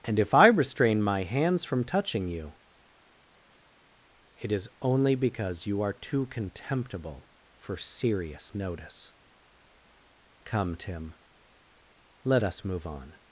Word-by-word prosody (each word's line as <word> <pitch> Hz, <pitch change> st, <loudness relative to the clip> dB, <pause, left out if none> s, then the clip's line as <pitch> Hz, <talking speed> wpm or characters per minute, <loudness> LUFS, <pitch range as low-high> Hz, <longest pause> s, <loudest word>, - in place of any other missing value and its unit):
And 110 Hz, -2 st, -2 dB
if 105 Hz, -, +2 dB
I 215 Hz, -, +12 dB
restrain 130 Hz, -, +4 dB
my 100 Hz, -2 st, +1 dB
hands 160 Hz, -, +1 dB
from 130 Hz, -5 st, -1 dB
touching 125 Hz, -, -1 dB
you, 80 Hz, -4 st, -9 dB, 1.8 s
it 105 Hz, -, -6 dB
is 100 Hz, -3 st, -2 dB
only 135 Hz, +1 st, +3 dB
because 95 Hz, -10 st, -3 dB
you 100 Hz, 0 st, -2 dB
are 100 Hz, -1 st, -1 dB
too 135 Hz, +5 st, -3 dB
contemptible 100 Hz, -, -7 dB, 0.3 s
for -, -, -9 dB
serious 95 Hz, -6 st, -2 dB
notice. 95 Hz, -4 st, -8 dB, 1.3 s
Come, 100 Hz, -6 st, -2 dB
Tim: 80 Hz, -2 st, -10 dB, 1.1 s
let 130 Hz, -3 st, +4 dB
us 95 Hz, 0 st, -3 dB
move 90 Hz, -4 st, -5 dB
on.' 75 Hz, -5 st, -12 dB
105 Hz, 115 wpm, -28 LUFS, 90-130 Hz, 1.8 s, I